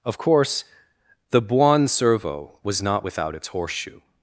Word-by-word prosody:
Of - - -5
course, 145 -4 +2 0.7
the 125 - +4
Buon 145 +5 +4
Servo 110 - 0
was 100 -1 -2
not 100 0 -2
without 80 -4 -5
its 80 - -10
horseshoe. - - -7
115 Hz, 140 wpm, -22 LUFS, 100-140 Hz, 0.7 s, the